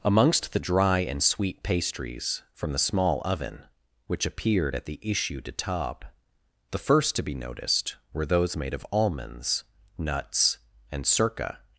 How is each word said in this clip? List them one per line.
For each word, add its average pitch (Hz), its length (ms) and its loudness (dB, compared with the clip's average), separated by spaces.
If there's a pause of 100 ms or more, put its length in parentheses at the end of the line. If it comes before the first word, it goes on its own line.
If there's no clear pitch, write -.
Amongst 113 500 4
the 101 60 2
dry 92 400 4
and 71 220 -2
sweet - 400 0
pastries 64 800 -2 (120)
from - 180 -4
the 69 80 -2
small 92 440 2
oven 69 420 -4 (420)
which 90 180 -2
appeared 85 500 0
at 62 120 -4
the 76 160 -8
issue 85 400 -4
de 55 100 -10
table, 80 560 -6 (640)
the 92 60 -4
first - 400 2
to 76 60 -2
be 73 100 -4
noticed - 640 -4 (160)
were 76 120 -2
those 87 300 2
made 69 180 -2
of 69 200 -8
almonds, 64 720 -2 (320)
nuts, - 600 -2 (320)
and 71 160 -4
circa. - 540 0 (200)